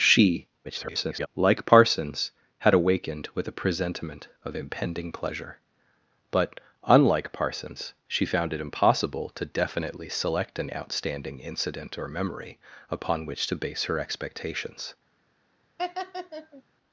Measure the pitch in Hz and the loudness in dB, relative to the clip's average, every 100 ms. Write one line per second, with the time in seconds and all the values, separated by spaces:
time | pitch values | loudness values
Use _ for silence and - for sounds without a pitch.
0 | - - 98 85 - _ - - - - | 6 6 6 4 -6 _ -12 -10 -6 -4
1 | 80 - 76 - 92 - - 117 113 - | -4 -4 -8 2 4 4 10 10 10 2
2 | 73 - - _ _ _ 107 95 87 92 | -4 -6 -10 _ _ _ 6 6 6 2
3 | - 76 - - - - 95 85 87 - | -2 -8 -6 -6 -6 -2 -2 0 -4 -4
4 | 82 76 - _ - 78 71 - 87 85 | -8 -10 -18 _ -8 -8 -8 -6 -4 -4
5 | 85 - 82 - 82 - _ _ _ _ | -8 -6 -6 -6 -10 -16 _ _ _ _
6 | _ _ _ 95 90 - _ _ - 127 | _ _ _ 0 0 -4 _ _ 6 8
7 | 127 78 - - 73 - - - - _ | 8 2 -2 -4 -4 -4 -12 -12 -12 _
8 | _ - 90 87 85 78 76 - 104 127 | _ -4 0 0 -2 -4 -6 4 4 4
9 | 73 69 76 - 78 - 87 - 78 - | -2 -4 -8 -8 -6 -2 -2 -2 -6 -8
10 | 80 - 90 82 - - 71 73 - - | -10 -4 -2 -2 -4 -6 -6 -8 -8 -6
11 | 80 73 73 69 73 - - 76 76 - | -4 -6 -8 -10 -10 -6 -6 -6 -10 -10
12 | 71 78 95 - - - - - - - | -8 -4 -4 -4 -12 -18 -20 -20 -10 -6
13 | - 82 76 69 - 82 71 76 - 80 | -2 -2 -4 -6 -4 -4 -4 -6 -4 -4
14 | 71 - 76 - 82 80 - - - - | -4 -8 -10 -8 -8 -6 -10 -12 -16 -16
15 | _ _ _ _ _ _ _ - 349 359 | _ _ _ _ _ _ _ -8 -6 -6
16 | 370 370 370 311 311 277 _ _ _ | -8 -10 -12 -14 -16 -20 _ _ _